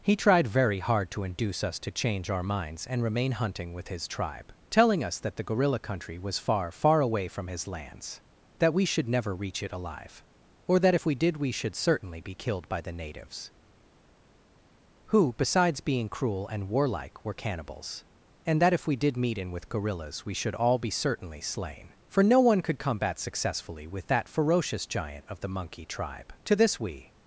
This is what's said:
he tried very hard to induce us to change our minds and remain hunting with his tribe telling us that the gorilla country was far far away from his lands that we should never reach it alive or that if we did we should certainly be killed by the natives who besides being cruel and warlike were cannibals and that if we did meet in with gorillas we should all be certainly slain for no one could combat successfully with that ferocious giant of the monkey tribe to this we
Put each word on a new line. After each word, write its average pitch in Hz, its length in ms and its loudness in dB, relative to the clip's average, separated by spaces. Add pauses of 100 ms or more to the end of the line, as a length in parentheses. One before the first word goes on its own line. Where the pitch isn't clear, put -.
he 208 120 6
tried 175 320 6
very 107 320 4
hard 101 320 2
to 104 120 -4
induce 95 400 -2
us 92 180 -4
to - 100 -6
change 104 400 -2
our 92 100 0
minds 87 460 -2
and 123 160 0
remain 120 300 0
hunting 98 380 -4
with 87 180 -10
his 87 180 -6
tribe 73 440 -6 (200)
telling 214 320 6
us 87 160 -4
that - 160 -4
the - 80 -6
gorilla 127 340 2
country - 400 -6
was 95 220 -6
far 98 320 0
far 156 300 4
away 113 260 0
from 92 200 -8
his 90 200 -6
lands 80 540 -12 (360)
that 165 160 4
we 190 100 2
should 160 240 0
never 113 280 0
reach 95 260 -6
it 101 100 -6
alive - 520 -10 (420)
or 180 140 4
that 180 160 6
if 170 120 2
we 151 100 2
did 160 200 2
we 143 160 0
should 110 240 -4
certainly 90 460 0
be 92 120 -8
killed 92 360 -4
by 90 100 -2
the 85 140 -8
natives 76 580 -12 (1500)
who 175 260 6
besides 175 480 2
being 123 300 -2
cruel 101 400 -2
and 101 180 -4
warlike 107 560 -2
were 104 100 -4
cannibals - 680 -8 (420)
and 156 140 4
that 180 140 6
if - 120 -2
we 143 120 0
did 139 180 2
meet 120 220 0
in 92 120 -4
with 87 200 -8
gorillas 95 560 -4
we 101 80 -4
should 104 220 -4
all 120 220 2
be 120 120 -4
certainly 87 500 -4
slain - 540 -8 (120)
for - 160 2
no 240 200 8
one 220 180 6
could 160 200 -2
combat 104 380 0
successfully 82 680 -6
with 92 200 -8
that 123 200 0
ferocious 156 580 0
giant 73 440 -6
of 95 100 -8
the 95 80 -6
monkey 90 380 -8
tribe 71 480 -8 (100)
to 208 100 2
this 208 280 2
we 78 320 -8 (120)